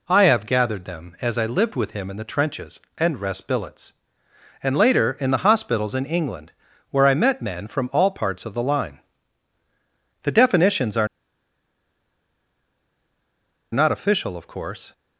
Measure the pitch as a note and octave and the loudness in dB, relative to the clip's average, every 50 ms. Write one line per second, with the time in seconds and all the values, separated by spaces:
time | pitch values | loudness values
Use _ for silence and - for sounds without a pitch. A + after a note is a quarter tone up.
0 | _ - F3+ G3+ G3+ D#3+ B2+ A2+ G#2+ - B2+ B2+ B2 A2 A2 F#2+ F2+ - F2 D#2+ | _ 2 4 6 6 6 6 4 2 0 2 2 2 2 -2 -6 -6 -10 -10 -10
1 | E2 F2 E2 - B2+ A#2+ G#2+ A#2 A2+ A2+ B2 E3 A3 A3+ - C3+ A2 - - G#2+ | -12 -16 -10 -4 -4 -2 0 0 -2 -2 0 0 -2 0 0 -4 -4 -2 -4 -8
2 | F#2 G2 G2 G#2 G#2+ - - D3 D3 D#3 - - E2 D#2 - - _ _ _ - | -6 -6 -8 -8 -10 -6 -2 -2 -2 -2 -2 -8 -12 -14 -14 -20 _ _ _ -2
3 | D#3+ E3+ D3+ G2+ G2 G2 F#2 - - - B2+ A#2 F#2+ D2+ _ - - - _ _ | -2 -2 0 -2 -4 -4 -4 -6 -4 -4 -2 -2 -2 -6 _ -18 -20 -20 _ _
4 | _ _ _ _ _ _ _ _ - - _ _ - C3+ C3 D3+ G#3+ - G3+ C#3+ | _ _ _ _ _ _ _ _ -20 -20 _ _ -4 -2 2 4 4 4 4 2
5 | A2+ A#2 C3+ - C#3+ C3 C3+ A#2+ B2 G3+ A3 - - - B2 G#2+ G#2+ G#2 A#2 C3 | 2 0 0 -2 0 0 0 2 4 2 2 2 0 -2 0 0 0 -2 -2 -4
6 | C3+ C3+ D#3+ F3 E3 B2+ F#2 D#2 D2+ - _ _ _ _ _ _ _ _ - C#3 | -4 -2 -2 -2 -2 -2 -6 -8 -12 -16 _ _ _ _ _ _ _ _ 2 4
7 | C#3 C#3 C3+ D3 G#3 C4 C4 C4 A#2+ G#2 F2+ F2 F#2+ G#2 - C#3 B2+ B2+ - D3 | 4 4 4 4 2 0 0 0 -4 -6 -6 -6 -8 -6 -4 -4 -4 0 2 2
8 | F3+ G3 F#3+ - A2 G2 F#2+ - - A2 G2+ A#2+ A#2+ C3+ D3 C#3+ G#2 D#2 D2 - | 2 2 0 -2 -4 -4 -2 -4 -10 -6 -4 -4 -2 0 0 -2 -2 -6 -10 -16
9 | _ _ _ _ _ _ _ _ _ _ _ _ _ _ _ _ _ _ _ _ | _ _ _ _ _ _ _ _ _ _ _ _ _ _ _ _ _ _ _ _
10 | _ _ _ _ - D3 C3+ G#3+ B3+ B3 - E3 D#3 - - - C3 A2 G2 A#2 | _ _ _ _ -6 0 4 4 4 4 4 4 4 2 2 0 -2 -2 0 0
11 | G#2+ G#2+ _ _ _ _ _ _ _ _ _ _ _ _ _ _ _ _ _ _ | -2 -2 _ _ _ _ _ _ _ _ _ _ _ _ _ _ _ _ _ _
12 | _ _ _ _ _ _ _ _ _ _ _ _ _ _ _ _ _ _ _ _ | _ _ _ _ _ _ _ _ _ _ _ _ _ _ _ _ _ _ _ _
13 | _ _ _ _ _ _ _ _ _ _ _ _ _ _ A2+ B2 D3+ D3+ A2+ - | _ _ _ _ _ _ _ _ _ _ _ _ _ _ 0 0 2 2 0 -2
14 | - G3+ G#3 - - G#2 F2+ F2 - - - F#2+ E2 E2+ G#2+ - - - _ _ | 0 0 0 0 -2 -6 -6 -8 -12 -10 -10 -8 -8 -8 -10 -10 -14 -18 _ _
15 | _ _ _ | _ _ _